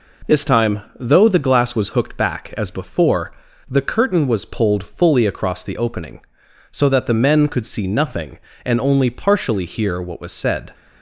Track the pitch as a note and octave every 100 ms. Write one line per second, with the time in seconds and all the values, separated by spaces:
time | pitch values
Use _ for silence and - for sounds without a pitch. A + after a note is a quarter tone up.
0 | _ _ - D3+ - A#2+ A2 G2+ - -
1 | A#2+ D#3 G#3+ F3+ C3 B2+ B2 A2+ G2+ B2+
2 | - - G#2 E2 - - G#2 - - -
3 | E3 F#2 E2+ - _ _ - B2+ - -
4 | B3 F3+ C3+ A2 - - A2 G#2 - -
5 | F3 C3+ G#2+ - F#2+ F2+ - - A#2 -
6 | D2+ A1 _ _ _ _ _ - C#3 C3
7 | A#2+ A2+ C3+ D3+ D3 B2+ A2 - F#2+ A2+
8 | D#3 F#2+ D2 - - - - A#2+ C3 C#3
9 | B2+ - - G3+ - G#2 F2 - G#2 F2+
10 | F2+ E2+ E2+ - B2+ D#2 B1+ - _ _